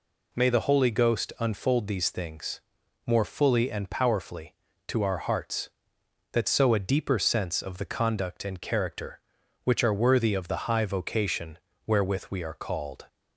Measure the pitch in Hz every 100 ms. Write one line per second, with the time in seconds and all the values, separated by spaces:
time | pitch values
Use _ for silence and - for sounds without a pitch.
0 | _ _ _ - 127 117 - 143 127 110
1 | 120 113 - - 117 101 135 123 101 98
2 | - - 85 78 - - _ _ _ _
3 | - 117 107 - 143 120 123 107 98 -
4 | 127 104 - 87 80 _ _ _ - 113
5 | 98 95 - 104 - - - _ _ _
6 | _ _ _ 117 - - 131 110 92 143
7 | - 117 - 113 92 - 95 92 98 -
8 | 113 107 92 - 101 92 - 110 90 -
9 | 71 - _ _ _ _ - 120 117 101
10 | 120 131 110 95 90 92 - 113 104 95
11 | - 113 101 - 82 80 _ _ - 107
12 | 95 95 - 95 82 - - 85 73 67
13 | - _ _